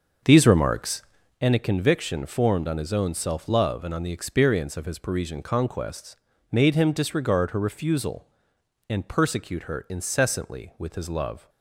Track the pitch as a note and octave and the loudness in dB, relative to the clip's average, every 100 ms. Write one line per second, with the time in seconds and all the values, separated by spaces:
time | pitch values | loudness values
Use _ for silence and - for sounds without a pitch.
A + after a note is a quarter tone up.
0 | _ _ - D3+ C3 F2 C#2 A1+ - - | _ _ 8 8 10 6 4 0 -6 -10
1 | _ _ _ _ B2+ A#2 - F#2+ G#2 E3+ | _ _ _ _ 0 2 0 2 2 0
2 | - D#2 C2+ - A#2 F#2 D#2+ D#2+ D#2 G#2 | -2 -6 -4 0 2 2 0 -4 -2 -2
3 | F#2+ E2 F2+ E2 - A#2 F2 A#1+ E2+ E2 | -2 -2 -4 -4 0 0 0 -2 -6 -6
4 | F2 E2+ - - C3+ G2 C#2+ - E2 D#2+ | -6 -8 -4 2 2 2 -2 -8 -8 -8
5 | - F2+ E2 D2+ - A#2+ B2+ - A1 - | -4 -4 -4 -8 -4 -2 -2 -4 -8 -10
6 | - - _ _ _ A2+ D3 D3+ D#3 D3+ | -20 -20 _ _ _ 2 4 4 0 0
7 | D3 D#3+ B2 F#2 F2+ G#2 G#2 - D#3 D3+ | -4 -4 0 0 0 -2 -4 -4 -4 -2
8 | G2 G1+ _ _ _ _ _ _ - G#2 | -4 -10 _ _ _ _ _ _ -6 -6
9 | - - D#3+ A2 - E2+ - D2+ - F2+ | -2 0 0 -2 -6 -10 -6 -10 -8 -8
10 | - - B2+ - - B1+ F2+ _ E2 - | -4 0 0 -2 -8 -14 -16 _ -10 -8
11 | E2+ D#2+ B1+ A#1+ _ _ | -6 -4 -4 -8 _ _